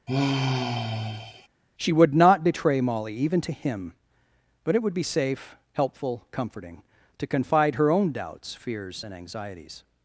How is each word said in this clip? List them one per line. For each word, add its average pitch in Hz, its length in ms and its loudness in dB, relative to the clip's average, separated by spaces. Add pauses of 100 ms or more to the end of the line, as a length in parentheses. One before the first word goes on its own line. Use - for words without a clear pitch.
(1800)
She - 140 -2
would 156 240 6
not 170 280 8
betray 151 380 2
Molly 110 320 -2
even 156 280 0
to - 100 -6
him, 104 420 -6 (720)
but 160 100 -2
it 226 80 2
would 196 140 -4
be 175 80 -4
safe, - 520 -4 (180)
helpful, 131 580 -4
comforting 90 500 -10 (380)
to 143 80 -6
confide 151 480 2
her 151 160 2
own 185 200 2
doubts, 87 440 -10
fears 101 480 -10
and 107 100 -12
anxieties. 90 760 -14 (180)